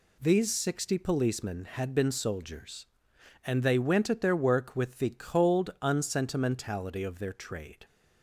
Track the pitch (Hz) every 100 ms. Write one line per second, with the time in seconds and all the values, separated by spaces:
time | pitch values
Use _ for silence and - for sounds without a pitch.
0 | _ _ 143 202 220 - 185 175 - 185
1 | - 160 120 104 101 87 92 - 131 135
2 | 135 131 117 98 87 76 - - - _
3 | _ _ - _ - 127 131 127 127 190
4 | 214 226 185 180 131 127 127 127 123 -
5 | 123 - - 170 175 180 185 - 139 143
6 | 143 143 131 139 127 127 - 104 92 92
7 | 95 87 98 - - 87 76 - - _
8 | _ _